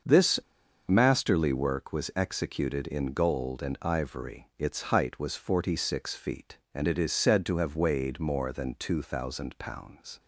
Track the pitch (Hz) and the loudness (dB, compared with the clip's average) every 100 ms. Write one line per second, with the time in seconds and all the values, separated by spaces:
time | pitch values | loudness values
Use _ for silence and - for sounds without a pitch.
0 | - 156 180 - _ _ _ _ - 98 | 8 6 6 -2 _ _ _ _ 2 6
1 | 127 131 - 87 78 65 69 67 - 80 | 6 4 4 2 2 2 0 -2 -4 -6
2 | 71 - 95 - - - 69 69 - 71 | -4 -2 -2 -2 -6 -2 -2 -2 -4 -2
3 | 69 67 85 69 64 65 71 65 87 82 | -2 2 2 2 -4 -4 -6 -4 0 0
4 | 71 65 62 - - _ 73 - - 110 | -2 -6 -10 -12 -18 _ -4 -4 0 2
5 | 65 - 73 - - 92 87 82 - 67 | 2 -4 -6 -6 0 0 2 -2 -2 -4
6 | - - - 65 _ - _ - 78 82 | -6 -8 -6 -8 _ -20 _ -2 0 2
7 | 80 - 131 104 87 85 80 76 85 71 | 0 2 4 4 2 0 0 0 2 2
8 | 65 67 78 69 65 65 65 - - 82 | -2 -2 -2 -2 -2 -4 -6 -6 -2 -2
9 | - 65 65 65 69 - - - 52 - | -2 -4 -4 -6 -10 -8 -10 -10 -14 -18
10 | - - | -20 -18